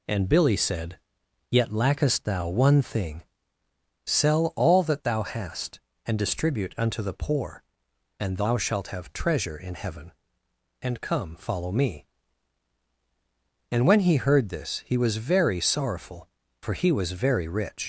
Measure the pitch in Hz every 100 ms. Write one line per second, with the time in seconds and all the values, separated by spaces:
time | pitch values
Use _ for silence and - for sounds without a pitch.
0 | - 104 95 160 151 98 - 85 82 -
1 | _ _ _ _ _ 120 117 107 127 143
2 | 135 - - 92 87 95 135 147 127 113
3 | 85 78 - _ _ _ _ _ _ _
4 | - - 147 156 165 - 131 185 160 143
5 | 123 110 104 120 87 - - - _ _
6 | - 107 104 - 160 127 95 - 117 -
7 | 98 - - 151 90 - _ _ _ _
8 | _ _ 98 92 104 120 - 104 - 92
9 | - - 170 151 87 76 90 87 98 78
10 | 82 _ _ _ _ _ _ _ 127 120
11 | - 160 85 78 - 92 90 101 135 78
12 | _ _ _ _ _ _ _ _ _ _
13 | _ _ _ _ _ _ _ 120 135 214
14 | 180 147 - 143 107 82 71 - - 123
15 | 120 107 117 190 147 90 - - 131 87
16 | - 87 - _ _ _ - 95 180 123
17 | 87 90 131 113 82 95 101 -